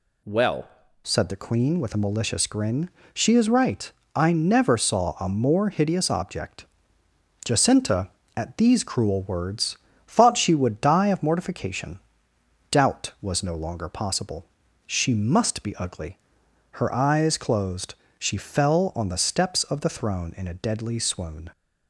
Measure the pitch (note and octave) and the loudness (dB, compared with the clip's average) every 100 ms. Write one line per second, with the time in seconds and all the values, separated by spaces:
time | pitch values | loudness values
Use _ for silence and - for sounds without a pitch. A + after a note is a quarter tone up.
0 | _ _ - G#2 A#2+ C2+ - _ _ _ | _ _ -4 0 2 0 -10 _ _ _
1 | - - F#2 G2 - A#2 B2+ F3 A#2+ G#2+ | -2 0 0 -4 -2 0 0 0 -2 -2
2 | G2+ G#2+ G#2+ - - G#2 G#2+ B2+ F3+ _ | -2 -2 -4 -4 -4 -2 -2 -2 -6 _
3 | - - - A#3+ G#3+ B3 A#3+ F#2+ - _ | -18 -2 2 4 4 2 0 -2 -12 _
4 | _ - D#3+ E3+ D#3+ A#3+ B3 A#2 - G2 | _ 0 2 4 4 4 4 2 2 0
5 | F2 - F#2 G2+ B2+ F3 G#3 - D3+ F3 | -2 -2 -2 0 2 2 0 0 0 0
6 | - F#2 F2+ - - - - _ _ _ | 0 -2 -4 -8 -10 -14 -20 _ _ _
7 | _ _ _ _ - A#2 - C4 C4 F#2 | _ _ _ _ -2 2 4 4 4 -2
8 | G2 _ _ - A2+ - A3+ B3 - - | -2 _ _ -8 -8 2 4 4 0 0
9 | G#2+ G2 F#2+ F2 F2+ G#2+ - - _ _ | 2 0 -2 -4 -4 -4 -6 -6 _ _
10 | _ - A#3+ A#3+ - D#3 B2+ G#2 C#3+ E3+ | _ 6 6 6 2 4 2 2 2 4
11 | G3+ F#3 D3 E3+ - - F#2+ - - F#2 | 2 0 0 -2 -4 -8 -8 -8 -10 -14
12 | _ _ _ _ _ _ _ D3 C3+ - | _ _ _ _ _ _ _ 2 2 0
13 | - _ G2+ F2+ F#2 E2 D#2 F2 E2+ - | -14 _ -4 -4 -4 -6 -6 -8 -10 -6
14 | G#2 - - - - _ _ _ - - | -4 -4 -6 -12 -14 _ _ _ -6 -2
15 | - A2+ G#2+ G3 - - G#2 - F2+ - | 0 2 2 2 2 -4 -8 -8 -8 -8
16 | E2 - _ _ _ _ _ - A#2+ A#2 | -12 -12 _ _ _ _ _ -2 -2 2
17 | C#3 D3+ D#3+ - - A2 F#2+ F2+ - - | 2 2 2 0 0 0 0 -6 -10 -14
18 | _ _ - G2+ - - C#3+ E3 F#3+ - | _ _ -6 -6 -2 0 2 2 0 -2
19 | G2+ F2+ - - F#3 - - C#3+ D#3+ - | -4 -2 -2 0 0 -2 -4 -4 -4 -4
20 | A2 F#2 E2 - F#2 F2 A2+ A2 A2+ A#2 | -4 -2 -6 -8 -8 -6 -4 -4 -4 -4
21 | - - E2+ D#2 E2 _ _ _ | -4 -4 -8 -10 -16 _ _ _